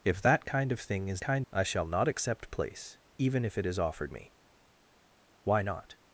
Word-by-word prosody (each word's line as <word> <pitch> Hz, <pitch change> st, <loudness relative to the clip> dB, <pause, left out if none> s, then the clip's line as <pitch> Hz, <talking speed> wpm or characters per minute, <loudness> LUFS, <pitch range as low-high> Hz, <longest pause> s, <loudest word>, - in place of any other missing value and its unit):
"If 95 Hz, +1 st, +2 dB
that -, -, +6 dB
kind 135 Hz, -1 st, +1 dB
of 120 Hz, -, 0 dB
thing 95 Hz, -1 st, -3 dB
is 95 Hz, -1 st, -4 dB
kind 135 Hz, -2 st, +1 dB
I 95 Hz, -1 st, +2 dB
shall 90 Hz, -3 st, 0 dB
not 85 Hz, +2 st, +2 dB
accept -, -, -1 dB
place -, -, -6 dB, 0.2 s
even 130 Hz, -2 st, +2 dB
if 110 Hz, -, -3 dB
it 100 Hz, -, 0 dB
is 90 Hz, +2 st, -2 dB
offered 85 Hz, -3 st, -2 dB
me." -, -, -14 dB, 1.1 s
"Why 105 Hz, +1 st, +4 dB
not? 100 Hz, -1 st, -6 dB
100 Hz, 195 wpm, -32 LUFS, 95-130 Hz, 1.1 s, that